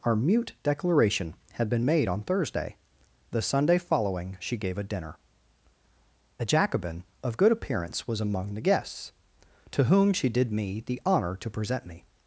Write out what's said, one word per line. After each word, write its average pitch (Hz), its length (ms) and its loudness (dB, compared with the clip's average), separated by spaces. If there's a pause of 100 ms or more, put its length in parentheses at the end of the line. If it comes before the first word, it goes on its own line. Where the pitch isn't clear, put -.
Our 117 120 2
mute 185 380 0 (100)
declaration 143 720 2 (180)
had 113 160 -2
been 117 160 0
made 139 260 2
on 95 140 -2
Thursday, 127 540 -2 (560)
the 113 100 0
Sunday 147 360 2
following 95 640 -2
she - 160 -4
gave 95 220 -2
a 101 60 -4
dinner. 87 340 -6 (1200)
A 117 80 -4
Jacobin 92 580 0 (200)
of 113 120 -4
good 208 140 6
appearance 101 560 -2
was 110 140 -2
among 101 340 -2
the 107 60 -6
guests, - 520 -2 (600)
to 135 120 2
whom 196 300 6
she - 140 0
did 117 240 2
me 107 340 -2
the 127 180 -4
honor 107 320 2
to - 140 -8
present 110 340 -4
me. 87 200 -14 (240)